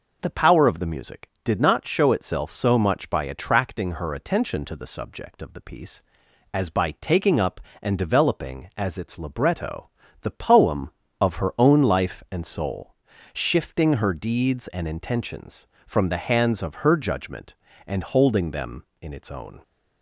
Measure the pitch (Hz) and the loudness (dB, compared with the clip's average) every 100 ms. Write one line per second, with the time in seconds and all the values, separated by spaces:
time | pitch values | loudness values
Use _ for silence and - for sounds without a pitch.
0 | _ _ 170 - 156 175 135 82 85 76 | _ _ -8 2 6 8 6 4 -4 -4
1 | 58 50 - _ - 101 151 233 - - | -10 -16 -20 _ -2 2 2 2 -2 2
2 | 143 113 - 69 76 - 127 120 104 92 | 2 2 -2 -4 -4 0 2 4 2 0
3 | - 80 69 71 - 120 127 - 92 78 | -2 -4 -4 -8 2 2 2 -4 -4 -4
4 | 85 71 - 208 247 80 69 73 67 - | -6 -6 -2 -2 0 -4 -6 -10 -10 -10
5 | 58 - - - 69 82 - 60 92 - | -10 -12 -16 -12 -14 -14 -16 -14 -14 -18
6 | _ _ _ _ _ 98 85 - 82 - | _ _ _ _ _ -6 -4 -2 -4 -6
7 | - 180 202 139 92 - - - 104 98 | 0 2 2 2 0 -2 -20 -10 -4 -2
8 | 85 127 123 - 67 65 - - 95 92 | 0 2 2 -2 -10 -12 -14 -6 -6 -4
9 | 85 - 78 113 151 170 - 50 _ _ | -10 -10 -10 -2 -2 -2 -8 -10 _ _
10 | _ _ - _ - 233 101 73 67 _ | _ _ -10 _ 4 6 6 0 -6 _
11 | _ _ 95 - 95 - 127 147 131 92 | _ _ 0 0 -4 4 6 6 6 4
12 | 92 - - 90 82 - 73 50 - _ | 0 -6 -10 -8 -6 -4 -4 -6 -14 _
13 | _ - - - - - - - 160 135 | _ -20 -14 -4 0 0 -2 0 2 4
14 | 104 80 110 120 127 127 - 90 82 80 | 2 0 -2 0 0 -2 -4 -6 -4 -6
15 | - 120 - - - - - _ _ 113 | -4 -4 -4 -12 -12 -14 -14 _ _ 0
16 | 95 87 - 117 120 110 82 - 147 165 | 0 -2 0 2 2 0 -4 0 2 2
17 | 131 71 - 58 - _ _ - - 95 | 0 -4 -6 -14 -14 _ _ -20 -6 -6
18 | - 131 135 104 82 71 60 67 _ _ | 0 4 4 2 -2 -4 -8 -12 _ _
19 | 80 69 - 67 52 50 _ _ _ _ | -14 -12 -10 -12 -12 -16 _ _ _ _